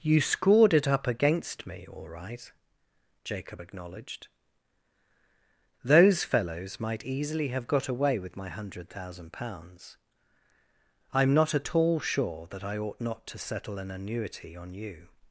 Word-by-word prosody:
"You 155 0 +5
scored 205 +6 +6
it 150 -2 +4
up 135 -1 +1
against 145 +7 0
me, - - -12
all 80 - -14
right," 95 +9 -12 0.7
Jacob - - -8
acknowledged. 90 0 -12 1.5
"Those 170 +8 +8
fellows 90 -1 -2
might 110 -1 -5
easily 145 +3 -3
have 125 -1 -5
got 140 -2 0
away 135 +1 +1
with 90 -2 -10
my 95 0 -9
hundred 90 -3 -10
thousand 90 -4 -12
pounds. 90 -7 -11 1.2
I'm 135 +1 +4
not 155 +1 +4
at 145 +3 -2
all 165 0 +3
sure 85 - -3
that 95 +2 -12
I 100 +1 -5
ought 105 +2 -6
not 115 -1 -6
to - - -9
settle 100 -2 -6
an 95 0 -8
annuity 95 -3 -7
on 90 +1 -13
you." 95 -5 -11
110 Hz, 145 wpm, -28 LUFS, 90-140 Hz, 1.5 s, Those